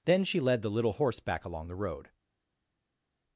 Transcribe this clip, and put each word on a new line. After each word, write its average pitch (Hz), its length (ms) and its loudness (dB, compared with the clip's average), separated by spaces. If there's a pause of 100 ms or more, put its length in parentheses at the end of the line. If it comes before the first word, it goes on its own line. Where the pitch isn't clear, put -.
Then 185 180 4
she 175 160 0
led 127 240 2
the 107 80 -2
little 113 220 2
horse 135 260 0
back 87 260 -4
along 82 220 -8
the 90 80 -8
road. 87 360 -6 (1200)